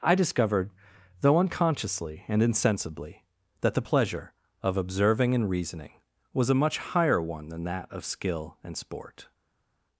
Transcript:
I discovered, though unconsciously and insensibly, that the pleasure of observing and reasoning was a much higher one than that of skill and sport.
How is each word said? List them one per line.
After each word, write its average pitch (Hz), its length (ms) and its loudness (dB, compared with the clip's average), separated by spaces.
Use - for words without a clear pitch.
I 160 120 4
discovered, 107 560 2
though 143 160 6
unconsciously 147 880 -2
and 107 140 2
insensibly, 95 840 -2
that 113 140 0
the 127 80 0
pleasure 117 520 0
of 95 140 0
observing 104 580 2
and 113 140 0
reasoning 87 460 -4
was 127 160 0
a 135 60 4
much 147 240 2
higher 151 420 2
one 80 280 -6
than 82 160 -6
that 90 260 -6
of - 140 -10
skill 80 580 -6
and - 140 -10
sport. - 520 -14